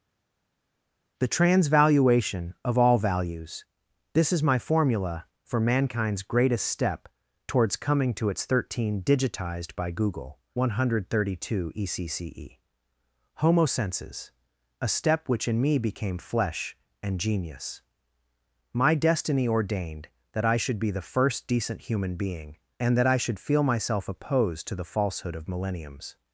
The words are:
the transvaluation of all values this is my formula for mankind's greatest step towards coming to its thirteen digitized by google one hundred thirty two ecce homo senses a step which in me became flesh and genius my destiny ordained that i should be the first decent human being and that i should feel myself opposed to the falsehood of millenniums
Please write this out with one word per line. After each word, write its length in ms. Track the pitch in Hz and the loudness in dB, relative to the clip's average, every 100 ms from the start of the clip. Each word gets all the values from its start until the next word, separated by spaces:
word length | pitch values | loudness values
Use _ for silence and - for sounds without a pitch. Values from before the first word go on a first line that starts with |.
| _ _ _ _ _ _ _ _ _ _ _ _ | _ _ _ _ _ _ _ _ _ _ _ _
the 100 | 127 | -2
transvaluation 1200 | - 175 185 156 151 151 147 131 120 - 92 85 - | 4 4 4 4 6 6 6 6 4 2 -4 -6 -6
of 140 | 123 120 | -2 4
all 220 | 123 120 | 6 4
values 680 | 101 92 87 82 82 - - _ _ _ _ | 2 0 -2 -6 -10 -14 -16 _ _ _ _
this 220 | 165 160 | 0 2
is 80 | 170 | 2
my 160 | 147 127 | 2 0
formula 640 | - 160 147 110 92 82 - _ | 0 2 2 2 0 -4 -8 _
for 140 | - 117 | -4 0
mankind's 600 | 113 127 135 120 110 98 | 2 2 0 0 -2 -2
greatest 460 | - 120 127 120 - | 0 2 2 0 -2
step 420 | - 113 82 - _ _ _ - | -2 -2 -2 -12 _ _ _ -2
towards 280 | 131 110 | 2 2
coming 380 | - - 143 131 | 0 -2 0 0
to 140 | 117 107 | 0 -2
its 160 | 92 | -2
thirteen 580 | - 127 - - 110 104 | 0 0 0 -2 -2 0
digitized 720 | 92 139 131 - 90 87 85 | 2 2 2 -4 -6 -6 -8
by 160 | - 87 | -6 -4
google 500 | 87 107 85 65 - _ | 0 -2 -2 -12 -16 _
one 180 | 123 127 | -2 0
hundred 380 | 104 127 113 92 | 0 0 0 0
thirty 420 | 110 101 92 - | 0 0 -4 -4
two 220 | 104 82 | -2 -2
ecce 840 | 101 98 - 85 - 87 - 73 _ _ _ _ _ _ _ _ - | -4 -4 -4 -6 -6 -8 -10 -14 _ _ _ _ _ _ _ _ 0
homo 280 | 160 170 160 | 2 4 2
senses 640 | - 98 - - - - _ _ _ _ _ | 0 -2 -4 -10 -14 -16 _ _ _ _ _
a 60 | 117 | -4
step 380 | - 160 156 - | 0 0 0 0
which 220 | 117 - | -2 0
in 100 | 113 | 0
me 200 | 139 143 | 2 0
became 400 | 110 - 104 90 | -2 -4 -4 -4
flesh 580 | - 117 92 - - - _ _ | -2 0 0 -2 -10 -14 _ _
and 160 | 101 92 | -4 -2
genius 600 | 107 104 82 65 - - _ _ _ _ _ _ _ _ _ | 0 -2 -4 -10 -12 -14 _ _ _ _ _ _ _ _ _
my 200 | 120 135 | 0 2
destiny 540 | 160 160 165 - 135 123 | 4 2 0 0 0 2
ordained 600 | 113 98 101 85 78 - _ _ | 0 0 -4 -4 -10 -14 _ _
that 120 | 110 | -2
i 140 | 113 117 | 0 0
should 200 | - 107 | 0 -2
be 120 | 107 | -2
the 100 | 92 | -2
first 460 | - 127 131 - - | -4 0 0 0 -2
decent 340 | 120 - 110 | -2 -2 -8
human 360 | - 110 92 87 | -4 -2 -2 -2
being 420 | 98 85 76 73 _ _ | -4 -4 -10 -16 _ _
and 200 | 123 120 | 2 4
that 100 | 127 | 4
i 80 | |
should 240 | 131 - 104 | 2 0 -6
feel 240 | - 147 | 0 2
myself 460 | 143 113 - 107 - | 2 0 0 -2 -4
opposed 580 | - - 131 104 80 - | -10 -2 2 2 -2 -6
to 80 | |
the 100 | 90 | -6
falsehood 520 | 85 110 101 - 92 80 | -4 -2 -2 -2 -6 -8
of 100 | 82 | -6
millenniums 680 | 90 95 90 76 71 - - _ | -4 -4 -4 -8 -14 -16 -18 _